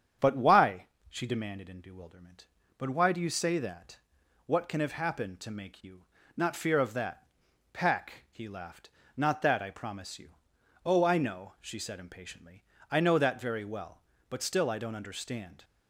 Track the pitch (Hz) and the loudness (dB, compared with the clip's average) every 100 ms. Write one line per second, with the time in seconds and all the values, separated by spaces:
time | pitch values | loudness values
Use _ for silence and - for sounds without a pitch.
0 | _ _ 135 135 131 196 131 92 - _ | _ _ 2 4 8 8 8 0 -16 _
1 | - - 123 120 104 98 92 92 92 92 | -16 -10 -4 -2 -4 -8 -12 -14 -16 -18
2 | 85 92 90 92 - _ _ _ 131 135 | -18 -20 -20 -20 -20 _ _ _ -4 4
3 | 180 180 170 - 170 170 113 87 - - | 4 4 -2 0 0 0 -2 -8 -18 -20
4 | _ _ _ _ - 165 175 156 151 - | _ _ _ _ 0 0 0 -2 -2 -2
5 | 165 - 101 90 - 104 95 - 95 92 | -6 -4 -8 -8 -10 -10 -10 -16 -20 -20
6 | _ _ _ - 170 156 165 156 123 117 | _ _ _ -4 -4 -2 2 4 4 0
7 | 104 - _ _ _ _ _ - 175 113 | -4 -8 _ _ _ _ _ 0 2 2
8 | - - _ - 110 95 85 - - _ | -4 -20 _ -14 -10 -10 -12 -16 -20 _
9 | _ - 151 147 151 117 98 - 113 101 | _ 0 0 2 2 2 -2 -10 -10 -10
10 | 92 - - _ _ _ _ _ 170 185 | -12 -16 -18 _ _ _ _ _ 2 4
11 | 175 175 123 92 98 _ - 110 - 95 | 6 4 2 -4 -14 _ -12 -10 -8 -10
12 | 90 - 90 - 85 95 _ _ - 147 | -12 -14 -16 -16 -20 -20 _ _ -2 2
13 | 170 165 139 120 120 110 104 107 85 - | 4 4 4 0 -4 -4 -6 -8 -10 -16
14 | _ _ _ 127 - 185 147 107 113 110 | _ _ _ -8 -2 0 2 0 -4 -6
15 | 98 - - 120 90 - _ _ | -8 -12 -8 -8 -10 -18 _ _